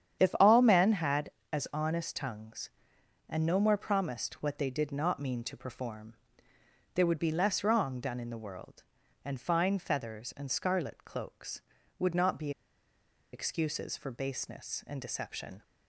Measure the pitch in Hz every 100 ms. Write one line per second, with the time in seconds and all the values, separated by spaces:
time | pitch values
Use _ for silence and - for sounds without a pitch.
0 | _ _ 185 - 208 233 247 180 196 190
1 | 156 143 151 _ _ 151 - 156 156 170
2 | - - 135 107 110 - - _ _ _
3 | _ _ - 156 160 190 208 208 - 196
4 | 175 120 - - 147 - 139 127 151 139
5 | 160 - 139 123 117 123 127 - 120 107
6 | 110 - _ _ _ _ _ _ _ -
7 | 175 160 165 156 202 - 208 226 139 127
8 | 127 123 120 117 107 92 - - _ _
9 | _ _ 143 135 - 165 185 196 - 143
10 | 120 110 117 - 139 - 185 185 139 -
11 | - 127 107 _ - - _ _ _ _
12 | 175 170 180 135 151 - _ _ _ _
13 | _ _ _ - - - 156 - - -
14 | 139 120 135 127 - - - - - 143
15 | 123 - 117 - 90 95 _ _